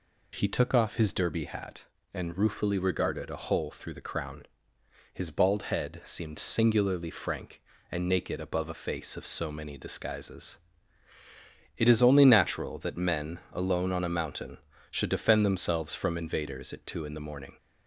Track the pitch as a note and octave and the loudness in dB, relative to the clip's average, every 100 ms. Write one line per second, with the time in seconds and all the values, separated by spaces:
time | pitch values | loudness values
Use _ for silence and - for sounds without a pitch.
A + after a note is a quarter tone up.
0 | _ _ _ - G2+ - B2+ B2 A2 - | _ _ _ -4 -2 2 2 4 2 2
1 | G#2+ - F2 D#2+ D2 - - - - _ | 0 2 -2 -2 -6 -8 -10 -16 -20 _
2 | _ F#2+ E2+ F2+ G#2 - G#2 G2 F#2 E2 | _ -6 -4 0 0 0 -2 0 0 0
3 | D#2+ D2+ C#2 D2+ - F#2 D2+ - - D#2+ | -2 -2 -8 -10 -2 0 0 -8 -10 -8
4 | - - C#2 D2 - _ _ _ _ _ | -6 -6 -6 -10 -16 _ _ _ _ _
5 | _ - E2+ - F#2 G2+ - F2 D2 E2 | _ -6 -6 4 4 4 -2 -4 -4 -8
6 | - - D#2+ D#2 - - A2+ G#2+ G2 F2+ | -4 -4 -2 0 2 6 4 4 2 -2
7 | E2+ - - D2+ - - _ _ _ F2+ | -4 -6 -4 -6 -8 -18 _ _ _ -2
8 | F2+ F#2 - D2+ D#2 E2 D#2+ D#2+ - C#2+ | 2 0 0 -8 -2 -2 -2 -6 -6 -4
9 | - F2 - - D#2+ D2+ D2+ C#2+ - - | -4 -2 2 2 0 -4 -8 -8 -4 -4
10 | C#2+ C#2+ C#2+ C#2 - - _ _ _ _ | -4 -8 -10 -10 -10 -12 _ _ _ _
11 | _ - - - - _ _ - A#2 A2 | _ -20 -20 -20 -20 _ _ 2 4 6
12 | B2 C#3+ C#3 A2 F2 - C#2 D2+ F2+ D#2+ | 6 8 8 8 4 -2 -4 -4 -6 -2
13 | F2+ D#2 D2+ F2 - - F#2 F2+ F#2 F#2 | -2 -2 -4 -8 -8 -4 0 0 0 -2
14 | F2+ F2 D#2+ - B1+ - _ - _ - | 0 -2 -4 -6 -10 -12 _ -20 _ -4
15 | F#2 - - G#2+ G#2 F#2+ - E2 D#2 - | 0 0 4 4 4 4 2 2 -2 -2
16 | F#2 E2 D#2+ D#2+ D2+ C2+ D2 - - F2 | -2 -2 -2 -4 -4 -6 -8 -8 -6 -6
17 | D2+ D2+ D2+ C#2+ C2+ - _ _ | -6 -6 -6 -8 -12 -16 _ _